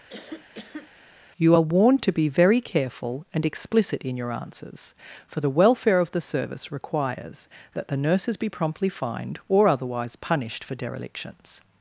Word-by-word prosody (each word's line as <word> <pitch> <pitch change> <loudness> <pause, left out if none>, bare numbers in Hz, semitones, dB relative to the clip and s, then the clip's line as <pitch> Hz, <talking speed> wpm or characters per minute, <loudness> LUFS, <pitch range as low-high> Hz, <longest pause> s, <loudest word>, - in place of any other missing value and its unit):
You 165 -1 +5
are 165 - +7
warned 200 +12 +5
to 190 - +2
be 160 -2 +1
very 180 - +5
careful 135 - -4
and 160 0 -1
explicit 215 +7 0
in 130 -2 -5
your 120 -1 -5
answers, 115 - -10 0.3
for - - -7
the 145 -2 -1
welfare 220 +1 +5
of 175 -2 0
the 175 - -1
service 160 - -5
requires - - -6 0.2
that - - -8
the 140 - -3
nurses 185 - +1
be 220 +1 -4
promptly 165 +2 -2
fined 190 - -7
or 200 +2 +6
otherwise 125 -7 -1
punished 135 -9 -3
for - - -8
derelictions. - - -10
165 Hz, 150 wpm, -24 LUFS, 135-195 Hz, 0.3 s, are